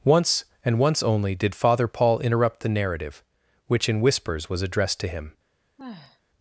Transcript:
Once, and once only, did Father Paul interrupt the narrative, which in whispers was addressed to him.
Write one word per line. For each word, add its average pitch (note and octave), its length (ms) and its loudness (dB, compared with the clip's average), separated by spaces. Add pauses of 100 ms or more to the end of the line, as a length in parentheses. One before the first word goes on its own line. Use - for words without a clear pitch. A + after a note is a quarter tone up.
Once, E3 420 2 (200)
and A#2 140 2
once D3 240 2
only, G#2 320 0
did F#2+ 180 -2
Father A#2+ 340 2
Paul A#2 340 2
interrupt A#2 400 0
the A#2 80 -4
narrative, F2+ 540 -4 (440)
which A#2 200 0
in A2 140 0
whispers F2+ 480 -2
was F#2 140 -4
addressed F#2+ 380 -2
to G2+ 60 -4
him. D#2 260 -10 (1080)